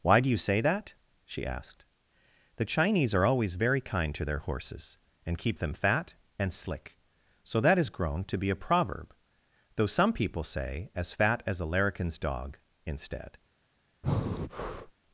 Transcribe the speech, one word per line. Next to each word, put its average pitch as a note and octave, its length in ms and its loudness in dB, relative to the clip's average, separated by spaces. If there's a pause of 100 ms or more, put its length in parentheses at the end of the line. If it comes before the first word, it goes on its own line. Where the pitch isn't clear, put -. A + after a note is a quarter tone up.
Why G2 180 6
do C3 100 2
you A#2 80 4
say G#2 240 2
that?" F3 340 -2 (300)
she - 200 -8
asked." - 400 -8 (680)
The A#2 100 0
Chinese D#3+ 480 2
are F#2 120 6
always A2+ 300 2
very B2 260 2
kind D#2+ 340 -2
to D#2+ 100 -2
their D2 140 0
horses - 580 -6 (280)
and F2 120 -2
keep - 220 -2
them D#2 160 -2
fat A#2+ 420 0 (240)
and F#2+ 160 0
slick, - 460 -8 (420)
so - 200 0
that E3 160 6
has E3+ 120 2
grown D#2+ 360 -2
to - 120 -4
be F#2+ 140 0
a F#2+ 40 0
proverb, - 600 -2 (600)
though G#2+ 180 2
some G#3+ 200 4
people F2 300 -2
say C#2+ 500 -6
as' F2+ 260 -4
fat G#2+ 260 4
as F#2+ 160 -2
a F2 40 -2
larrikin's F2+ 520 0
dog,' C#2 420 -6 (260)
instead." - 520 -8 (1800)